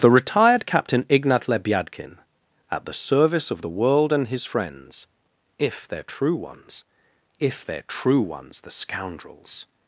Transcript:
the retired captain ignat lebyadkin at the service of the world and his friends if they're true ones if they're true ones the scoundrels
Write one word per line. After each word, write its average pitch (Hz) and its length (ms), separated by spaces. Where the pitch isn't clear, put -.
the 123 160
retired 226 480
captain - 440
ignat 139 360
lebyadkin 95 680
at 71 160
the 78 60
service 156 580
of 85 100
the 85 80
world 135 420
and 143 160
his 123 180
friends 71 680
if - 300
they're 78 160
true 151 320
ones - 480
if 135 240
they're 78 240
true 131 320
ones 73 400
the - 100
scoundrels - 960